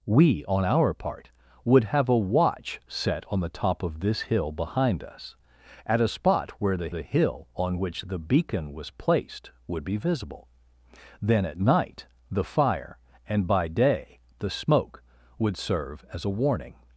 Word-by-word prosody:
"We, 120 - +6
on 95 -1 +1
our - - +4
part, 60 - -9 0.3
would 125 -1 +7
have 135 +4 +1
a 125 - +6
watch 100 -5 +1
set - - -2
on 100 - 0
the 85 -2 -2
top - - -2
of 80 -3 -4
this 105 +4 0
hill 105 -9 -1
behind 90 +6 -1
us; - - -14 0.5
at 115 +2 +2
a 115 - +5
spot - - +1
where 95 -2 +1
the 85 -2 -5
the 85 -2 -6
hill 70 - 0
on 90 0 -1
which 90 -2 -4
the 95 -2 -6
beacon 80 - 0
was 75 +1 -10
placed - - -1 0.2
would 80 -4 -5
be 95 +6 -2
visible. 135 - -4 0.7
Then 110 -1 +3
at 90 - -9
night 95 - +2 0.2
the - - 0
fire, - - 0 0.3
and 100 -4 0
by 95 -4 +2
day 80 -5 +1 0.2
the - - -4
smoke - - +1 0.4
would 105 -5 0
serve 75 -2 -4
as - - -8
a - - 0
warning. 125 +6 -1
95 Hz, 170 wpm, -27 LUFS, 85-115 Hz, 0.7 s, would